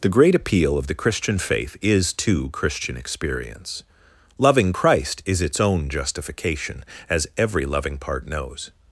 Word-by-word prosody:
The - - +2
great 165 - +7
appeal 85 - +2
of 65 - -6
the - - -3
Christian 110 -2 0
faith 90 - -2
is 95 -5 +3
to 65 0 0
Christian 60 - -3
experience. 60 0 -6 0.6
Loving 130 -8 +5
Christ 90 - +2
is 95 -1 0
its 90 - -1
own 95 -8 +2
justification, - - -4 0.3
as - - +1
every 105 -11 +1
loving 70 0 -3
part 70 - -7
knows. - - -7
90 Hz, 150 wpm, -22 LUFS, 70-105 Hz, 0.6 s, great